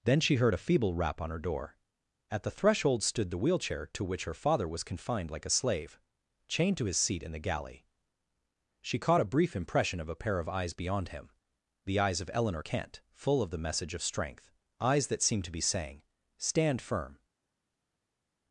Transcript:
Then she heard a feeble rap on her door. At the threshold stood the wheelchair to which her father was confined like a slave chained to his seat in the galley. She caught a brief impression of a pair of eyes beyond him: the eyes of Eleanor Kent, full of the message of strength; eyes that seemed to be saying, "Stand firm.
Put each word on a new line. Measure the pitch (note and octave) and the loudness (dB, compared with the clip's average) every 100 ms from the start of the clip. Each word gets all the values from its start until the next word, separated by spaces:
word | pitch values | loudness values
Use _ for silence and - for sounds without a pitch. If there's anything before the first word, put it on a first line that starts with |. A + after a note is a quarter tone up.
Then | - D3 | 4 4
she | - | 4
heard | C3+ A#2+ | 4 4
a | F2 | 2
feeble | - F3 G#2 | 2 4 4
rap | E2+ E2 - | 2 0 -2
on | D#2+ | -6
her | E2 | -4
door. | E2+ D2 C#2+ _ _ _ _ _ _ | -2 -2 -6 _ _ _ _ _ _
At | G#2+ | -4
the | - | -4
threshold | - G3 G#3 D3 A#2+ | 2 4 4 2 2
stood | - - F#2+ | 0 0 -2
the | F2 | 0
wheelchair | B2+ F3+ - D2+ D#2 | 2 2 -2 -6 -6
to | - | -4
which | F#2+ F#2 | -4 -2
her | - | -4
father | D#2+ C#3+ D#3 E2+ | -2 0 2 0
was | E2 | -4
confined | - F#2 - A2+ D#2+ | -6 -6 -4 -4 -4
like | D#2 | -6
a | - | -2
slave | - B2+ F2 D#2+ - _ _ _ _ _ | 0 2 0 -4 -16 _ _ _ _ _
chained | - F3+ F#3 | 0 2 2
to | |
his | G#2+ E2+ | 0 0
seat | - F2 | 0 -2
in | E2+ | -4
the | D#2 | -4
galley. | F#2 D#2 C2+ B1 _ _ _ _ _ _ _ _ _ _ | -2 -2 -4 -14 _ _ _ _ _ _ _ _ _ _
She | - B2 | -6 -2
caught | - E3 | 4 4
a | G#2+ | 4
brief | C3+ F3+ | 2 2
impression | G2 E2+ C#3+ A2+ F2 | 0 0 0 0 -2
of | D#2+ | -6
a | E2 | -4
pair | A2 F#2 | 0 0
of | E2 | 0
eyes | F#2 F2+ | -2 -4
beyond | D#2+ F2 G2 F2 | -4 -2 -2 -4
him: | D2 - _ _ _ _ _ - | -10 -14 _ _ _ _ _ -2
the | G2 | 2
eyes | G2 F2 | 2 0
of | F2+ | -2
Eleanor | A#2 A#2 E2 | 0 0 -2
Kent, | - A#2 F#2 - _ | -4 -6 -6 -16 _
full | _ - C#3+ | _ 0 2
of | F#2+ | 0
the | E2 | -2
message | D#2+ - E2 | -4 -4 -6
of | F2 | -6
strength; | - - D2+ A#1+ _ _ _ _ | -4 -4 -6 -8 _ _ _ _
eyes | A#2 C#3+ - | 2 2 2
that | A2+ | 0
seemed | - A2+ | 2 0
to | F2 | -2
be | E2 | -2
saying, | - G2 D2 C#2+ _ _ _ _ | -2 -2 -4 -12 _ _ _ _
"Stand | - - D#3+ B2+ | 0 2 2 0
firm. | - G#2 C2+ C#2+ _ _ _ _ _ _ _ _ _ _ _ _ _ | -2 -4 -4 -14 _ _ _ _ _ _ _ _ _ _ _ _ _